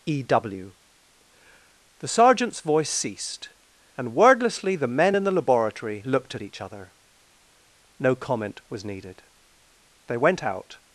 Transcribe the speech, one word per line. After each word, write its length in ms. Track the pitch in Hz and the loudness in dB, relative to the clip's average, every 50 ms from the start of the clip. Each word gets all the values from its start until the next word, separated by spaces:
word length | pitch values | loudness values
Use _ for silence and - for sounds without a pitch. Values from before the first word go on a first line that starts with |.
| _ | _
E. 180 | 170 151 139 127 | -4 -4 -4 0
W. 480 | - 139 113 104 110 98 95 92 98 - _ _ _ _ _ _ _ _ _ _ _ _ _ _ - - _ _ _ _ _ _ _ _ _ | 2 2 2 2 -2 -10 -10 -12 -16 -18 _ _ _ _ _ _ _ _ _ _ _ _ _ _ -20 -20 _ _ _ _ _ _ _ _ _
The 80 | - | -8
sergeant's 540 | - - - 233 254 254 - 247 214 - - | -4 4 6 8 6 6 4 2 -4 -6 -6
voice 280 | - 156 147 156 151 - | -2 2 2 2 2 0
ceased, 600 | - - - 120 98 - - - - - - - - _ _ _ _ _ _ _ _ | -4 -4 -4 -6 -8 -8 -10 -10 -10 -12 -16 -20 -20 _ _ _ _ _ _ _ _
and 180 | - 123 117 113 | -8 -8 -4 2
wordlessly 600 | 143 208 254 269 233 247 226 - - - 190 190 | 6 6 6 6 6 2 -2 -2 -2 -4 -4 -2
the 120 | 160 139 | -2 -2
men 280 | 120 123 143 165 196 196 | -2 2 2 2 4 2
in 120 | 202 196 | 2 0
the 60 | 196 | 0
laboratory 720 | 190 175 131 - 127 117 113 107 - - - 110 104 104 104 | 0 0 2 4 4 4 2 0 -4 -6 -8 -8 -8 -8 -4
looked 300 | 135 131 131 127 - - | -2 -2 -2 -2 -4 -12
at 80 | 120 | -12
each 180 | 107 98 - - | -12 -12 -12 -12
other. 320 | 104 95 107 101 95 - _ _ _ _ _ _ _ _ _ _ _ _ _ _ _ _ _ _ _ _ _ | -12 -12 -12 -16 -18 -20 _ _ _ _ _ _ _ _ _ _ _ _ _ _ _ _ _ _ _ _ _
No 160 | _ 135 131 127 | _ 0 0 0
comment 460 | 131 - - 127 113 107 101 - - _ | 0 -2 -4 -4 -4 -4 -8 -8 -12 _
was 160 | _ 127 104 98 | _ -14 -10 -10
needed. 380 | 104 98 95 92 95 90 - _ _ _ _ _ _ _ _ _ _ _ _ _ _ _ _ _ | -10 -12 -10 -12 -16 -20 -20 _ _ _ _ _ _ _ _ _ _ _ _ _ _ _ _ _
They 100 | - 123 | -8 -2
went 260 | 120 135 170 185 - - | 2 2 2 2 2 -4
out. 340 | 113 95 98 - _ - - _ _ | -6 -6 -6 -10 _ -20 -20 _ _